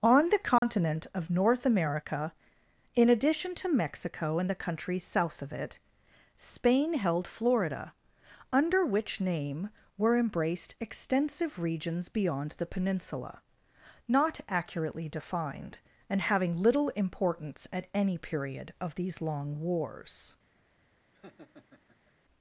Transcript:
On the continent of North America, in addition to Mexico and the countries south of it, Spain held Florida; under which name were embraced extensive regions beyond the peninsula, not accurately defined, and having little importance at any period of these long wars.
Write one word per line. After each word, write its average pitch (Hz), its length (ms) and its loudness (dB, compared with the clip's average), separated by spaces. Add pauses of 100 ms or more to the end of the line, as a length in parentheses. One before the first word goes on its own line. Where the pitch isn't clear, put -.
On 269 260 6
the 392 100 4
continent 170 720 2
of 170 160 -4
North 202 340 4
America, 156 720 0 (640)
in 233 120 8
addition 294 460 4
to 359 180 -2
Mexico 165 680 0
and 180 100 0
the 190 140 -4
countries 180 400 -2
south - 400 -2
of 143 100 -10
it, 143 240 -8 (580)
Spain 285 600 2
held 180 320 0
Florida; 196 680 0 (580)
under 339 320 4
which 214 380 0
name 165 480 -2 (300)
were 233 180 4
embraced 175 600 -2
extensive 294 800 -2
regions 170 500 -2
beyond 151 480 -2
the 170 80 -2
peninsula, 180 760 -4 (680)
not 294 320 2 (100)
accurately 165 580 -2
defined, 156 680 -6 (320)
and 196 140 0
having 180 360 2
little 262 300 4
importance 180 840 -2
at 185 220 -6
any 196 240 0
period 139 640 -8
of 165 140 -6
these 180 260 -4
long 147 380 -4
wars. - 720 -4 (2000)